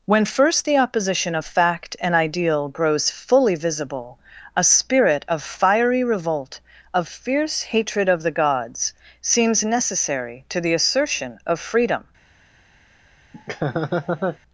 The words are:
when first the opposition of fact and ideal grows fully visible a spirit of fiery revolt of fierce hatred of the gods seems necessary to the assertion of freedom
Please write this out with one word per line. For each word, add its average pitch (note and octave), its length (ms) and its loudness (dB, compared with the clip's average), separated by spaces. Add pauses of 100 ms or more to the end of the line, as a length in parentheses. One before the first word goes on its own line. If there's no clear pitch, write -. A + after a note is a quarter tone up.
when G#3 200 4
first C#4+ 400 2
the C#4+ 140 4
opposition F#3+ 560 -2
of D#3+ 100 -4
fact F3 540 0
and F3 160 -2
ideal D#3+ 540 0
grows D3+ 420 0
fully B3 420 2
visible C#3+ 640 -6 (400)
a F3+ 60 2
spirit F#3 640 4
of D#3 160 -2
fiery A#3+ 600 2
revolt E3 560 -2 (320)
of F3+ 160 -2
fierce D4 540 -4
hatred G#3+ 480 0
of E3+ 140 2
the E3 80 0
gods C3+ 640 -2 (260)
seems A3+ 420 2
necessary D3 840 -4
to F3+ 100 -4
the E3+ 140 0
assertion D#3+ 720 -2
of E3 140 0
freedom G#3 480 -2 (2500)